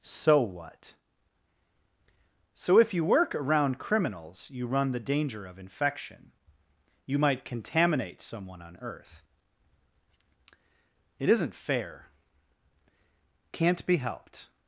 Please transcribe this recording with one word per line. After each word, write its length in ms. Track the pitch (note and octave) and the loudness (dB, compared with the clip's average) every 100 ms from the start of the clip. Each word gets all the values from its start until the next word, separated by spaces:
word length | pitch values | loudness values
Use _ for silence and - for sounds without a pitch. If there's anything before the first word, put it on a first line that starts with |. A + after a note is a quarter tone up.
"So 400 | - - - D3+ | -8 0 6 6
what?" 540 | A2+ F2 E2 - - - _ _ _ _ _ _ _ _ _ _ _ _ _ _ _ | 4 -6 -14 -16 -20 -20 _ _ _ _ _ _ _ _ _ _ _ _ _ _ _
"So 260 | - - G3 | -8 6 6
if 120 | A3 | 6
you 140 | F3 | 2
work 300 | D#3+ C4+ E4+ | 2 2 2
around 420 | D3+ C3+ D3+ C#3+ B2+ | -2 2 2 2 -2
criminals, 720 | - G#3+ D3+ F2+ D#2+ F#2 - | 0 0 0 -4 -12 -14 -12
you 160 | C3 | -6
run 280 | A#2+ C3+ C3+ | -2 0 0
the 140 | B2 A2 | -2 -2
danger 380 | C#3+ D3+ A2 | -2 -2 -6
of 140 | F#2+ F2+ | -12 -14
infection. 720 | F#2+ - C#3+ - - F2 E2+ _ _ _ _ _ _ _ | -16 -2 -2 -2 -14 -16 -20 _ _ _ _ _ _ _
You 140 | - C#3+ | -4 0
might 260 | D3 C3 | 2 0
contaminate 720 | - B2 - D#3+ F3 D3 F#2 - | -6 -10 -2 0 2 2 -4 -10
someone 440 | - A2 F#2+ F2 | -12 -10 -12 -14
on 140 | E2+ F2+ | -14 -12
Earth." 440 | A#2+ D2+ - - _ _ _ _ _ _ _ _ _ _ _ _ - _ _ _ _ _ _ _ | -10 -10 -16 -20 _ _ _ _ _ _ _ _ _ _ _ _ -20 _ _ _ _ _ _ _
"It 100 | C#3 | 2
isn't 240 | A3 C#3 | 2 2
fair..." 560 | - - C3 F2+ D2+ - _ _ _ _ _ _ _ _ _ _ _ _ _ _ | -4 -4 -4 -4 -14 -20 _ _ _ _ _ _ _ _ _ _ _ _ _ _
"Can't 340 | - E3+ F3+ | 0 2 2
be 120 | - E3+ | 0 0
helped 500 | B2 D#2 - - - _ | 0 -6 -14 -20 -20 _